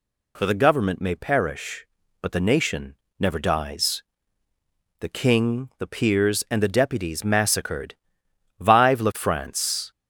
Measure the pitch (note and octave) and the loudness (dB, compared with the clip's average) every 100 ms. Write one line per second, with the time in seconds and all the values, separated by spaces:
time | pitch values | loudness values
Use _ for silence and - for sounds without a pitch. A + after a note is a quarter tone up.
0 | _ _ _ - G2 G2+ C#3 D3 G2 F#2 | _ _ _ -6 -2 2 2 2 -2 -2
1 | F#2 F2 - C#3 E2+ C#2 - - - _ | -4 -6 -2 0 0 -6 -12 -14 -18 _
2 | _ _ F#2+ F2+ F#2 D3 - D2+ C#2 - | _ _ -6 -2 0 0 0 -6 -10 -20
3 | _ _ F#2+ D#2+ F2 D#2 D2 D2 - - | _ _ -4 -2 -2 -2 -4 -6 -6 -6
4 | _ _ _ _ _ _ _ _ _ _ | _ _ _ _ _ _ _ _ _ _
5 | - - B2+ A#2 A#2 A#2+ C3 _ - - | -6 0 4 4 4 -2 -8 _ -10 0
6 | A2+ G2 G#2 G#2 - A2+ G#2 G2+ C3+ A#2 | 2 4 4 2 -2 0 2 2 0 -2
7 | F2 D#2 G#2 G#2 G#2 - - D2 C2+ - | -6 -6 0 2 2 -2 -4 -8 -10 -16
8 | _ _ _ _ _ _ F#2 A2+ B2+ C3 | _ _ _ _ _ _ 4 6 6 4
9 | G#2+ - G2+ D#2 C2+ - - - - _ | -2 -2 -4 -4 -6 -8 -6 -6 -10 _